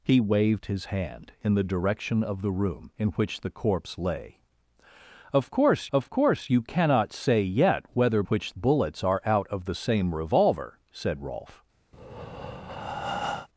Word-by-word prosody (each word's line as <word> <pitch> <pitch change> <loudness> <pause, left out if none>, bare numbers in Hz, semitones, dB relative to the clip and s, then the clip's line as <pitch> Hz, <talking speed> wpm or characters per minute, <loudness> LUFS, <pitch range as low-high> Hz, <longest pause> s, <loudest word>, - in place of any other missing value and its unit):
He 130 -2 +6
waved 105 -1 +2
his 100 -2 -4
hand 95 -7 -7
in 105 -1 +2
the 100 -1 +2
direction 100 +4 -1
of 100 -3 -6
the 105 -2 -1
room 95 -2 -4
in 105 - +1
which 110 0 -2
the - - -5
corpse - - -3
lay. - - -5 0.9
"Of 140 -3 +2
course 280 +1 +3
of 140 -2 +1
course 280 - +2
you 125 -1 +4
cannot 150 +2 +2
say 120 -6 +2
yet 95 -1 +3
whether 120 -4 +3
which 105 +3 -2
bullets 130 +8 +1
are 95 0 +2
out 105 -3 +2
of 100 -3 -6
the 95 -2 -4
same 90 -1 0
revolver?" 80 0 +2
said 70 - -5
Rolfe. 70 -3 -11
105 Hz, 150 wpm, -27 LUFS, 95-125 Hz, 0.9 s, He